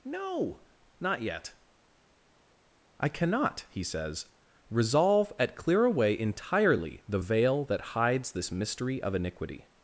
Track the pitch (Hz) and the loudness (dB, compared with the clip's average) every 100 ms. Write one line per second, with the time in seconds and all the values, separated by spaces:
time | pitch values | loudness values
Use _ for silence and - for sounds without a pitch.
0 | 254 349 392 359 123 - - _ _ _ | -10 -8 -6 -4 -4 -6 -20 _ _ _
1 | 180 156 110 82 - - _ _ _ _ | -4 -4 -4 -6 -12 -20 _ _ _ _
2 | _ _ _ _ _ _ _ _ _ _ | _ _ _ _ _ _ _ _ _ _
3 | 147 - 170 233 294 - - 98 85 80 | -4 0 0 2 -2 -4 -10 -8 -6 -4
4 | 78 78 - _ _ _ _ 113 113 143 | -6 -8 -12 _ _ _ _ 0 4 4
5 | 185 208 202 - 123 - - 190 247 170 | 6 4 2 -2 -4 -2 0 4 4 4
6 | 107 107 110 - - 190 208 110 80 - | 2 2 0 -2 -2 2 4 4 0 -10
7 | - 101 92 113 127 143 139 98 - 117 | -4 -2 2 4 4 2 0 -4 -2 0
8 | 117 131 127 92 - 90 - - 123 131 | 2 2 -2 -6 -4 -4 -4 -4 -4 -4
9 | 98 95 90 - 87 71 - _ | -2 -2 -2 -6 -10 -10 -16 _